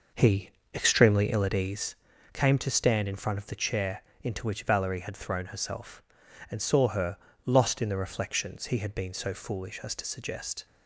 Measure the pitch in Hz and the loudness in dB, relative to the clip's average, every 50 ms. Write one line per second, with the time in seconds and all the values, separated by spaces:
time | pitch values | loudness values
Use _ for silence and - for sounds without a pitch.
0 | _ _ _ - - 110 98 98 - - _ _ _ _ - - - - - - | _ _ _ 4 6 6 6 2 -4 -8 _ _ _ _ -10 0 0 2 8 8
1 | 123 107 104 101 101 - - 107 98 98 - 98 95 95 101 - - - - _ | 8 8 8 4 2 2 2 0 0 2 0 0 -2 -2 -4 -6 -8 -10 -10 _
2 | _ _ _ _ _ _ _ - 143 135 139 131 - 135 - - - 127 113 107 | _ _ _ _ _ _ _ 2 4 4 4 4 2 0 -2 4 4 4 4 4
3 | 104 101 98 95 - 110 101 98 - - - - - - - 107 98 95 95 - | 0 -2 -4 -4 -2 -2 -2 -2 -6 -8 -8 -6 -4 -2 -2 0 -2 -2 -4 -8
4 | _ _ _ _ - 123 107 - - 110 98 - - - 110 98 95 92 92 90 | _ _ _ _ -6 -6 -6 -2 -4 -4 -4 -2 2 2 2 2 2 0 -2 -4
5 | - - 98 - - - 98 90 92 95 - 95 - - - - - - - - | -6 -10 -12 -10 -6 -4 -4 -4 -4 -6 -6 -8 -6 -6 -6 -10 -10 -14 -20 -20
6 | _ _ _ _ _ - - - - - 120 104 - - - 139 131 107 98 104 | _ _ _ _ _ -20 -20 -20 -12 -10 -8 -6 -2 2 4 4 4 4 2 0
7 | 90 87 87 _ _ _ _ _ _ - 123 131 123 - - - 117 104 98 95 | -2 -2 -4 _ _ _ _ _ _ 4 4 4 4 4 0 -2 -2 -2 -2 -2
8 | 95 - - - 98 - - - - 92 - - - - 131 110 98 101 101 - | -4 -6 -4 -8 -6 -4 -4 -6 -6 -6 -10 -12 -6 -4 -2 -2 -2 -4 -4 -6
9 | 95 92 92 - - 101 90 - - - 104 95 92 98 - - - - - - | -6 -6 -8 -6 -6 -6 -6 -6 -8 -8 -6 -6 -6 -10 -10 -12 -10 -8 -10 -8
10 | - - - - - - - - - - - - - _ _ _ _ | -8 -8 -10 -8 -8 -8 -8 -8 -8 -8 -10 -10 -12 _ _ _ _